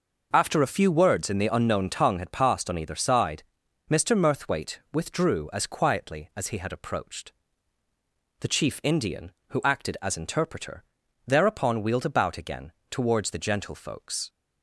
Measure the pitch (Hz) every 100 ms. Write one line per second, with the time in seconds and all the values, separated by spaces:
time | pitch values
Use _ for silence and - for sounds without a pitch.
0 | _ _ _ 151 170 165 135 - 196 156
1 | 180 101 - 98 107 117 117 101 92 -
2 | 135 92 90 - 131 98 - 87 78 78
3 | - 123 90 76 - _ _ _ _ 156
4 | - 220 160 139 - 80 76 - _ 147
5 | - - 175 95 73 104 - - 156 101
6 | - 78 78 - - 82 92 87 - 87
7 | - - - _ _ _ _ _ _ _
8 | _ _ _ _ - - 143 - 143 160
9 | 107 69 87 _ _ 127 139 139 - 85
10 | 95 82 78 - 160 - - - _ _
11 | _ _ - 139 202 - 127 113 104 123
12 | 156 139 92 - 82 67 71 _ _ -
13 | 117 113 98 85 104 104 - - - 53
14 | - - - _ _ _